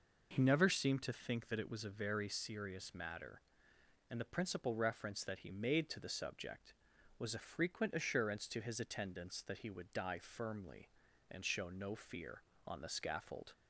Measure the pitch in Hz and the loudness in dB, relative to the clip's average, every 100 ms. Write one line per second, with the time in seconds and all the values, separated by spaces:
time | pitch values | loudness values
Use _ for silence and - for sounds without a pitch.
0 | _ _ _ - 131 143 185 - 139 135 | _ _ _ 6 8 10 8 8 4 4
1 | - 120 - 117 - 110 - 110 104 101 | 0 -4 0 -2 0 -2 0 -4 -4 -2
2 | 104 104 104 - - 104 101 92 - 92 | 0 2 0 -2 -4 -4 -4 -6 -8 -6
3 | 85 85 67 - _ _ - - - _ | -4 -4 -8 -12 _ _ -20 -20 -20 _
4 | _ 120 113 - 185 175 127 113 113 - | _ -4 -2 0 0 0 0 4 4 2
5 | 104 98 - 95 - 98 117 156 160 - | -6 -4 -4 -6 -6 -2 4 4 2 -6
6 | 90 - 69 - 57 - - - _ - | -6 -4 -6 -6 -8 -8 -14 -20 _ -20
7 | - - 117 107 - - 175 - 220 165 | -20 -6 -4 -4 -6 0 0 2 0 2
8 | - 135 107 104 - 117 110 113 120 - | 2 4 4 0 -2 -4 -2 -4 -4 -2
9 | 98 90 90 - - 98 113 95 90 - | -2 -4 -6 -8 -6 -6 -4 -6 -4 -2
10 | 92 87 - - 113 107 87 53 - - | -2 -4 -6 -4 -4 -4 -6 -12 -16 -20
11 | - _ _ 98 - - 90 92 98 110 | -20 _ _ -4 -2 0 -2 -4 -4 -4
12 | - 90 71 - _ - - 82 71 - | -6 -8 -8 -10 _ -16 -8 -6 -4 -4
13 | - 78 - - - - | -2 -2 -4 -10 -10 -16